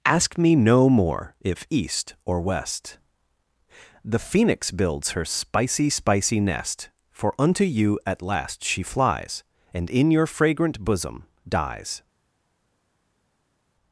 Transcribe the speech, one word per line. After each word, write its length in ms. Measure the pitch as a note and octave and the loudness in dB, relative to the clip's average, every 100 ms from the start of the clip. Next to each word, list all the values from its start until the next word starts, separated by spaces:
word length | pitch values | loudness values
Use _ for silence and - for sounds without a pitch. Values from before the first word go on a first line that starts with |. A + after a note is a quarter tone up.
Ask 320 | B2+ D#3+ - - | 2 2 0 2
me 180 | E3 | 4
no 340 | D#3+ A2 B2 C3 | 6 6 6 6
more 460 | B2 E2+ G#1+ - _ | 6 2 -2 -8 _
if 260 | G2 F2 - | -6 -6 -4
east 460 | D3 D#2+ - - - | -4 -2 -6 -8 -10
or 160 | - F2+ | -4 -2
west 560 | F2 F2 - - - - _ _ _ _ _ _ _ - - _ | -2 -4 -6 -10 -12 -20 _ _ _ _ _ _ _ -20 -20 _
The 160 | A2 A2+ | -4 -4
phoenix 520 | - F#3 A3+ - - | 0 2 4 2 -4
builds 400 | F#2 F#2 D2 - | -2 -2 0 -4
her 140 | F2+ | -6
spicy 680 | E2 - - - B2+ - D3 | -6 -6 -4 -2 -2 0 0
spicy 480 | - - G2+ - A2 | 0 0 2 2 0
nest, 500 | G2+ C#2 - - - _ _ | 0 -2 -6 -10 -14 _ _
For 240 | - G#2+ - | -4 -4 0
unto 260 | D3+ F3+ | 0 2
you 360 | G3 A2+ G#2 G#2 | 0 2 0 0
at 180 | - F#2+ | -4 -6
last 400 | F2+ F#2+ C2 - | -4 -6 -6 -8
she 180 | - - | -6 -6
flies, 600 | F2+ - B2+ B1+ G1+ - _ _ _ | -4 0 0 0 -8 -12 _ _ _
And 160 | F2+ E2+ | -6 -2
in 200 | B2 D3+ | 2 4
your 160 | D#3+ D#3+ | 4 2
fragrant 540 | - D#3 D3 E3 A2 | 2 0 2 -2 -2
bosom 460 | G2+ F#2+ D2 A1+ - _ - | -2 -2 -2 -12 -18 _ -4
dies. 560 | G2 C#2 G#1+ - - _ _ _ _ _ _ _ _ _ _ _ _ _ _ _ _ _ _ _ | -4 -2 -8 -12 -14 _ _ _ _ _ _ _ _ _ _ _ _ _ _ _ _ _ _ _